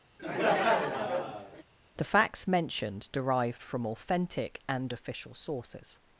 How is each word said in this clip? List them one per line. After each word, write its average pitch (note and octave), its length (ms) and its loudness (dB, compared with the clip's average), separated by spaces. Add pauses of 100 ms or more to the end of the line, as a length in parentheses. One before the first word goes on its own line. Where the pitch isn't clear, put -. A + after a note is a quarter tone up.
(2000)
The D3+ 80 0
facts - 420 4
mentioned A#2 640 0
derived B2+ 480 0
from B2 280 -4
authentic F3 720 -2 (100)
and C3 240 -2
official A#2+ 420 -8
sources. - 640 -4 (220)